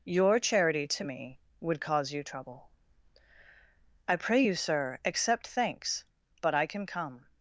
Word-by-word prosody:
Your 190 +5 +5
charity 165 -10 +3
to - - -1
me 130 -1 -10 0.2
would 165 -2 -2
cause 145 -2 -1
you 145 0 -5
trouble. 130 -2 -13 1.4
I 180 - +3
pray 230 +9 +3
you, 210 -8 +4
sir, 145 -6 -1
accept 230 +6 +1
thanks, 245 -1 -2 0.4
but 160 -3 +1
I 150 +1 +3
can 205 +1 -7
come. 145 -9 -8
160 Hz, 145 wpm, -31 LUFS, 145-190 Hz, 1.4 s, Your